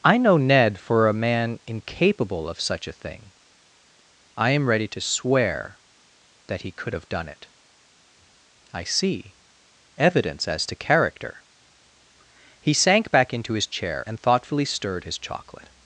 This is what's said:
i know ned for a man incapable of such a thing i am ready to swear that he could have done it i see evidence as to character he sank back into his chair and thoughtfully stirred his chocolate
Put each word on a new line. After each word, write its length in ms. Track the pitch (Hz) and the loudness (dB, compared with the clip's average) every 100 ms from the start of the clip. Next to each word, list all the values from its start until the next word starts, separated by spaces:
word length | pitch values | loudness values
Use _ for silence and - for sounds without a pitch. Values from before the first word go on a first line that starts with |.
i 140 | - 233 | 4 4
know 200 | 240 170 | 6 4
ned 420 | 131 139 113 98 | 6 6 4 0
for 280 | - 113 110 | 0 2 4
a 60 | |
man 460 | 107 117 117 117 113 - | 2 0 0 -2 -6 -10
incapable 840 | 110 - - - - 104 90 80 | -10 -10 0 0 0 -4 -4 -6
of 100 | 82 | -6
such 280 | - 82 - | -6 -6 -8
a 40 | |
thing 400 | - 82 - 104 _ _ _ _ _ _ _ _ _ _ | -12 -14 -14 -20 _ _ _ _ _ _ _ _ _ _
i 140 | - 113 | -2 0
am 160 | 147 135 | 2 2
ready 200 | 110 110 | 0 0
to 140 | - | -6
swear 760 | - - 123 131 107 73 - - _ _ _ _ _ _ - | -6 -4 0 2 2 -2 -8 -16 _ _ _ _ _ _ -10
that 140 | 95 | -8
he 80 | 95 | -8
could 220 | - - | -10 -8
have 140 | 87 - | -8 -6
done 220 | 90 80 | -8 -8
it 180 | 71 - _ _ _ _ _ _ _ _ _ _ _ _ | -16 -20 _ _ _ _ _ _ _ _ _ _ _ _
i 100 | 90 | -12
see 520 | 85 - 190 113 98 _ _ _ _ _ _ - | -4 -2 -2 -4 -10 _ _ _ _ _ _ 2
evidence 500 | 160 175 95 71 - | 2 4 -2 -4 -6
as 180 | 80 - | -4 -6
to 80 | |
character 680 | - - 160 113 - - - _ _ _ _ _ _ _ _ _ _ - _ | -8 2 2 2 -4 -16 -16 _ _ _ _ _ _ _ _ _ _ -20 _
he 140 | - | 0
sank 380 | 147 - 208 220 | 2 4 2 4
back 220 | 135 131 | 2 2
into 200 | 120 113 | -2 -2
his 140 | 110 - | -2 -2
chair 380 | - 90 71 | -4 -4 -6
and 160 | 98 110 | -8 -2
thoughtfully 440 | - 123 - 147 | 2 2 0 -4
stirred 400 | 139 - 101 90 | -2 -4 -4 -6
his 120 | 85 - | -8 -10
chocolate 540 | - - - - - _ | -10 -12 -12 -20 -20 _